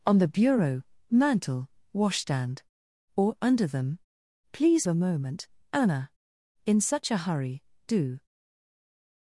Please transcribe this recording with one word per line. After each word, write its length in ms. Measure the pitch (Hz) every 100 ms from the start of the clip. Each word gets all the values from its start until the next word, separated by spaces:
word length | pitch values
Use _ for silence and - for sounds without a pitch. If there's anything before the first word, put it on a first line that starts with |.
On 120 | - 202
the 100 | 170
bureau, 560 | 190 247 262 151 131 - - _
mantel, 600 | 233 285 220 - 127 131 - _
washstand, 680 | 196 208 - - 135 123 131 _ _ _ _ _ -
or 200 | 196 -
under 260 | 240 254 180
them? 320 | 135 131 165 _ _ _ _ _
"Please 360 | - 320 330 190
a 60 |
moment, 540 | 170 185 160 135 151 - - _
Anna!" 360 | 285 233 139 135 _ _ _ _ _ -
In 140 | 214
such 320 | - 294 -
a 60 | 208
hurry, 440 | 170 151 131 131 _ - -
do! 340 | 226 135 131 _ _ _ _ _ _ _ _ _ _